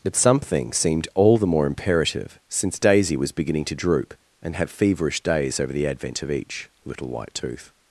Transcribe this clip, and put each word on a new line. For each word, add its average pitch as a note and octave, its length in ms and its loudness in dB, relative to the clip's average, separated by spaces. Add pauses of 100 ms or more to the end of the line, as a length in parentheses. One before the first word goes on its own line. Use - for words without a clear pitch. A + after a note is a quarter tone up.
But F#2+ 120 -2
something B2 580 2
seemed D#2+ 400 0
all G#2+ 240 6
the G#2 100 2
more D#2 200 2
imperative, D2+ 720 -2 (100)
since - 300 -4
Daisy G2+ 360 4
was C#2 160 -2
beginning D2+ 340 -2
to - 100 -6
droop D#2 400 0 (260)
and E2 140 -8
have E2+ 160 -4
feverish E2+ 500 0
days D2 380 -2
over C2 120 -2
the D2 140 -2
advent C2 380 -6
of C#2+ 80 -6
each - 380 -8 (160)
little C2 240 -10
white A1+ 240 -10
tooth. - 380 -10 (200)